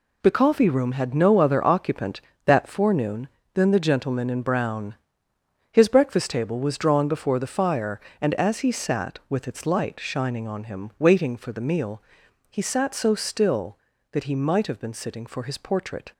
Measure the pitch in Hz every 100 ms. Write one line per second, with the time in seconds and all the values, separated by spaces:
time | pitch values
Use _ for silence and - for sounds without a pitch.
0 | _ _ 190 - 277 302 208 131 123 131
1 | 127 143 185 214 147 135 - 180 - -
2 | 98 - _ _ - 143 - - 208 175
3 | 110 107 131 _ _ - 190 196 156 135
4 | 139 123 123 123 123 127 117 110 104 -
5 | _ _ _ _ _ _ _ - 220 254
6 | 277 196 - 131 107 120 139 139 160 147
7 | 143 151 143 127 131 - 185 143 107 101
8 | - - 151 - 190 226 262 - - 120
9 | 92 - _ 131 - - 156 185 151 -
10 | - 139 131 120 113 107 110 95 104 _
11 | 160 185 139 120 - 110 127 170 110 110
12 | _ _ _ _ _ - 190 254 262 -
13 | 226 214 - - 208 117 92 - _ _
14 | _ 151 139 135 143 190 214 117 113 117
15 | 117 113 117 - 123 - - 190 - -
16 | -